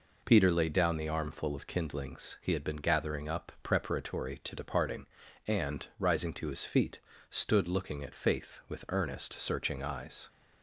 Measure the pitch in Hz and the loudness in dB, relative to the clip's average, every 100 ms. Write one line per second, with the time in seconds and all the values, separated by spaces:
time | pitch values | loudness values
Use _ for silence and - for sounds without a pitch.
0 | _ _ - 113 92 85 80 82 85 80 | _ _ 6 8 8 4 2 2 2 2
1 | 78 80 78 - 78 71 - 90 78 71 | 0 -2 -2 -2 -2 -2 -4 -2 -2 -4
2 | 67 73 - - - 78 76 76 85 78 | -6 -6 -6 -4 -2 0 -2 -2 2 2
3 | 76 76 73 82 - - - 95 - 80 | 0 -4 -2 -4 -6 -14 0 0 0 -4
4 | - 85 65 67 - - - 92 73 58 | -2 -4 -4 -6 -8 -10 0 0 2 -4
5 | - - - - - 104 73 73 - - | -10 -20 -20 -10 -2 0 0 -4 -8 0
6 | 92 82 85 - 78 69 - 139 107 - | 2 2 0 -2 -4 -2 2 2 2 -4
7 | _ - - - - 107 85 92 - 73 | _ -20 -2 0 4 4 4 -2 -2 -6
8 | 71 - - 78 - - - - - 95 | -6 -2 0 0 -4 -16 -10 -10 -2 -2
9 | 92 - - - - 71 - 65 69 65 | 0 -2 -4 -2 -2 0 -2 -4 -4 -6
10 | - - - _ _ _ | -6 -8 -8 _ _ _